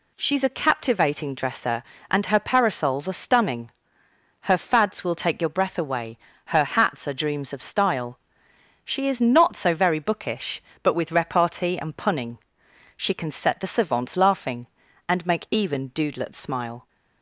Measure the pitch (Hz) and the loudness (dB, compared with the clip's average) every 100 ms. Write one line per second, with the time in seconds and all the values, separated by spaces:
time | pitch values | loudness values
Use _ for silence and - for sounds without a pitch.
0 | _ - - 285 262 - 311 - - 208 | _ -4 -2 0 0 0 0 0 -2 2
1 | 151 147 143 135 131 - 123 117 - - | 2 0 -6 -4 -4 -2 -2 -4 -6 -20
2 | - 196 202 208 - 254 233 - 143 135 | -2 -2 2 0 4 2 2 2 0 0
3 | 170 180 - 247 190 120 117 _ _ _ | -4 -6 2 2 2 -4 -10 _ _ _
4 | _ _ _ _ - 185 - 240 202 - | _ _ _ _ 0 0 4 2 2 0
5 | 180 170 175 - 165 165 190 - 147 127 | -4 0 -2 0 -2 0 -2 -2 -4 -4
6 | 113 117 _ _ - 156 143 - 214 - | -6 -14 _ _ 0 0 2 2 2 0
7 | - 135 151 147 139 135 - - 202 135 | -6 -4 -2 -2 -6 -6 -4 0 2 0
8 | 123 123 _ _ _ _ _ _ - - | -6 -12 _ _ _ _ _ _ -8 -2
9 | 269 254 233 277 339 - 180 160 185 156 | -2 2 4 6 4 2 0 2 2 2
10 | 151 214 - 113 - - _ _ - 170 | -2 -4 -4 -6 -8 -10 _ _ 0 0
11 | 160 170 165 180 170 - 175 180 160 - | 0 0 2 2 2 0 -4 -2 -6 -4
12 | - 156 117 120 _ _ _ _ _ _ | -2 -2 -4 -12 _ _ _ _ _ _
13 | - 185 160 - - - 185 - 208 120 | -4 -4 -4 0 0 0 -2 -2 0 -2
14 | 123 180 190 190 - 120 120 _ _ _ | -2 2 2 2 -4 -8 -12 _ _ _
15 | - 180 170 170 - 220 190 139 135 156 | -4 -2 0 -2 0 -2 0 -2 -4 -2
16 | 151 127 123 - - 131 117 117 _ _ | -4 -4 -8 -6 -6 -4 -6 -10 _ _
17 | _ _ | _ _